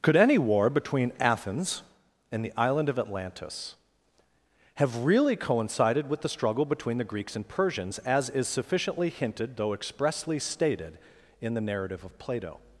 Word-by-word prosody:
Could 155 - +6
any 255 - +9
war 105 -3 +4
between 140 -4 0
Athens 120 - +1 0.5
and 110 0 -3
the 110 - -6
Island 135 +6 +3
of 140 - -1
Atlantis 95 -5 -6 1.0
have 120 -5 +1
really 240 - +6
coincided 115 - +1
with 150 +1 -2
the 160 - -2
struggle 150 -2 +1
between 120 -5 -2
the 125 - 0
Greeks 105 -1 -7
and 105 -2 -6
Persians, 100 - -1
as 130 0 +1
is 130 +1 -1
sufficiently 175 +5 0
hinted 115 -3 -5
though 105 -1 -1
expressly 150 +9 -2
stated 145 - -1 0.4
in 115 0 -4
the 115 - -2
narrative 95 -3 -4
of 95 - -17
Plato? 120 -3 -7
125 Hz, 155 wpm, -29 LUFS, 110-150 Hz, 1.0 s, any